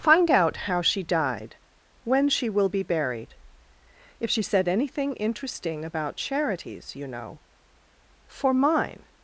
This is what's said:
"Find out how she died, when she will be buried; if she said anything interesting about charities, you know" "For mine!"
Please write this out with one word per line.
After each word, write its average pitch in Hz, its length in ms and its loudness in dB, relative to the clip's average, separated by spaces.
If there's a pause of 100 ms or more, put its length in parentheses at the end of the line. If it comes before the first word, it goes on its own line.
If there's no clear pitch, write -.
"Find 330 300 6
out 185 240 4
how 180 260 -2
she 185 220 0
died, 135 540 -2 (480)
when 269 220 2
she 262 220 0
will 196 200 2
be 190 120 0
buried; 135 540 -2 (840)
if 226 120 -2
she 220 100 0
said 185 260 2
anything 269 500 0
interesting 180 680 -4
about 156 320 -4
charities, 220 800 -4
you 143 100 -8
know" 123 360 -10 (840)
"For - 280 0
mine!" 269 500 2 (200)